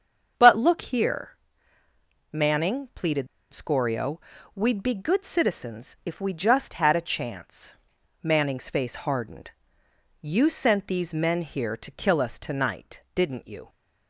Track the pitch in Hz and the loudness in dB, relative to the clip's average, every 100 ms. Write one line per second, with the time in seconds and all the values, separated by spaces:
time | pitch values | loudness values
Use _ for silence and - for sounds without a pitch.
0 | _ _ _ _ 240 202 269 339 - 247 | _ _ _ _ 8 10 2 2 -2 0
1 | 165 - - _ _ _ _ _ _ _ | 0 -2 -10 _ _ _ _ _ _ _
2 | _ _ _ 156 151 151 170 262 269 - | _ _ _ 0 2 2 0 -2 -8 -4
3 | 175 143 131 _ _ - - 139 120 113 | -2 -2 -4 _ _ -10 -2 0 2 0
4 | 117 165 - - - - 226 208 247 208 | -2 -6 -14 -20 -18 -2 -2 0 -2 -4
5 | 240 381 - 349 311 - 120 110 120 - | 0 0 0 0 0 -2 -6 -8 -10 -8
6 | - - 196 165 190 262 - - 156 165 | -10 -6 -6 0 2 2 0 0 2 2
7 | 165 - 127 95 - - - - _ _ | 0 -4 -4 -8 -12 -8 -8 -10 _ _
8 | _ _ 160 156 143 131 - 147 123 - | _ _ 0 2 2 -2 -4 -2 -4 -4
9 | - 131 110 - - _ _ _ _ _ | -4 -4 -4 -12 -18 _ _ _ _ _
10 | _ _ 147 180 302 - 247 202 - 185 | _ _ -4 2 2 4 2 2 0 -4
11 | 175 156 165 170 165 143 113 113 - - | -2 -2 -2 -2 -4 -4 -4 -4 -8 -2
12 | 208 160 123 - - 139 131 95 - - | 0 2 0 -4 -4 -2 -2 -4 -14 -18
13 | _ - 175 127 - 98 62 _ _ _ | _ -2 -2 -4 -10 -14 -16 _ _ _